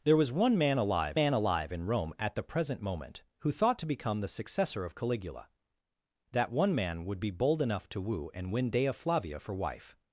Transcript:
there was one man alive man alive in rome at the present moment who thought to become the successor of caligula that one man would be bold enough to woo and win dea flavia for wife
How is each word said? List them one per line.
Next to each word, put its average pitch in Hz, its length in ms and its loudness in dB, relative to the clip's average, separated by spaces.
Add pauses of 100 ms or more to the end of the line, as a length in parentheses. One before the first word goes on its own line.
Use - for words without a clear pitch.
there 156 140 8
was 143 140 4
one 214 260 4
man 139 220 4
alive 92 400 2
man 147 220 2
alive 90 380 0
in 85 140 -4
rome 90 340 0
at 107 160 -4
the 107 80 -4
present 143 360 -4
moment 87 440 -8 (140)
who 151 120 -2
thought 220 300 2
to 165 60 -8
become 120 340 -2
the 101 80 -2
successor - 560 -2
of 87 100 -8
caligula 95 540 -4 (800)
that 120 220 0
one 175 220 2
man 87 320 0
would 98 120 -4
be 104 140 -2
bold 135 280 2
enough 110 300 0
to 104 100 -6
woo 92 360 -4
and 92 160 -4
win 123 180 0
dea 127 220 2
flavia 101 480 -2
for - 140 -8
wife 78 420 -6 (160)